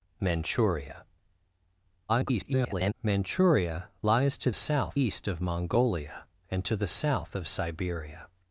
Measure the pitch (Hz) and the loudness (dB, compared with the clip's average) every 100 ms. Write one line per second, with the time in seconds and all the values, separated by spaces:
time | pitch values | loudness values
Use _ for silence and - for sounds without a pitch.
0 | _ _ 92 85 80 - 107 80 69 - | _ _ 0 0 0 2 2 2 -4 -14
1 | - _ _ _ _ _ _ _ _ _ | -18 _ _ _ _ _ _ _ _ _
2 | - 117 131 117 - 131 123 90 95 - | -2 0 2 0 0 0 0 0 -2 0
3 | 107 98 95 - 185 127 87 82 - _ | 0 0 0 2 4 4 2 -4 -10 _
4 | 104 117 139 - 131 107 - 147 101 - | 2 2 2 0 0 2 2 2 0 0
5 | 123 - - 82 90 85 87 113 127 85 | 0 0 -4 -2 -2 -2 0 2 2 0
6 | 71 - - _ _ 95 - 104 101 - | -6 -12 -18 _ _ -4 -2 -2 0 2
7 | 151 113 - 98 82 - 85 80 90 85 | 2 -2 -4 -4 -2 -2 -2 -4 -4 -4
8 | 73 - - _ _ | -8 -14 -20 _ _